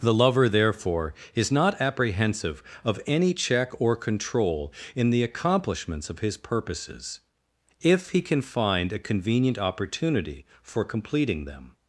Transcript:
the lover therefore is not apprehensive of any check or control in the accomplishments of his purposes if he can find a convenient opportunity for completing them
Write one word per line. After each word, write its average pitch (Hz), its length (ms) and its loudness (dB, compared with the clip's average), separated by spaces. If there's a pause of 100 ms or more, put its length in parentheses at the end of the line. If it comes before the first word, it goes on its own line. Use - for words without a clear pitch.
the 113 140 4
lover 123 340 6
therefore 95 640 2 (200)
is 117 180 0
not 160 280 2
apprehensive 110 800 -2 (240)
of 107 200 0
any 170 280 2
check 127 440 -2
or 117 180 2
control 98 760 -2 (240)
in 120 140 4
the 120 120 4
accomplishments 117 880 -2
of - 120 -10
his 107 180 -2
purposes - 840 -6 (600)
if 180 280 2
he 180 120 2
can 156 180 0
find 98 540 0
a 104 40 -6
convenient 113 600 0
opportunity 95 880 -2 (160)
for - 240 -4
completing 107 580 -2
them 67 320 -14 (120)